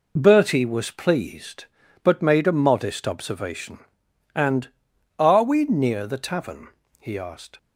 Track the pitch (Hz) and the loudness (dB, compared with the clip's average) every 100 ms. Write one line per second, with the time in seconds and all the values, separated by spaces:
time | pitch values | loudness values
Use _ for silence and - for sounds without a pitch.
0 | _ 147 160 208 - 139 120 117 - - | _ 2 6 6 4 0 -2 -4 -8 -4
1 | 180 156 87 80 - - - _ _ _ | 0 0 -2 -12 -18 -20 -20 _ _ _
2 | 180 170 156 156 165 156 143 120 - - | 0 2 2 2 2 2 2 2 -2 -6
3 | - 85 - 98 92 82 - 78 _ _ | -8 -8 -10 -8 -8 -10 -14 -18 _ _
4 | _ _ _ - 143 131 123 _ _ _ | _ _ _ -2 0 -2 -6 _ _ _
5 | _ - 156 202 240 302 294 170 127 107 | _ 0 4 4 2 -2 0 0 0 -2
6 | 104 131 - 180 - 76 78 _ _ _ | -6 -8 -8 -8 -10 -16 -20 _ _ _
7 | - 98 90 80 - - _ | -12 -10 -10 -16 -20 -20 _